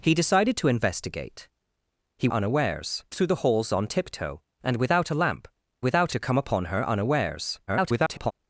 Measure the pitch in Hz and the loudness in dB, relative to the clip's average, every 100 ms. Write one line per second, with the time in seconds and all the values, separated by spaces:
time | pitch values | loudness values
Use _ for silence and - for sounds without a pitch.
0 | 160 160 165 190 214 - 147 120 104 - | 2 2 4 4 4 2 2 2 0 -2
1 | 90 78 64 - - _ _ _ _ _ | -8 -8 -10 -14 -20 _ _ _ _ _
2 | _ _ 123 113 101 147 120 73 - - | _ _ 0 2 2 2 0 -2 -8 -10
3 | - - 175 165 135 110 113 95 101 - | -10 -2 0 2 2 2 2 0 0 -2
4 | - - 80 71 _ _ 127 117 127 175 | -4 -6 -8 -8 _ _ -4 0 2 2
5 | 170 151 165 85 - _ _ _ 127 170 | 2 -2 -2 -4 -12 _ _ _ 0 2
6 | 175 127 - 131 - 98 85 95 - 104 | 2 -2 0 0 2 -2 0 -2 0 0
7 | 110 147 90 76 - - - 104 190 120 | 0 0 -2 -4 -8 -10 -4 -2 0 0
8 | 160 - 117 - | 0 0 -6 -4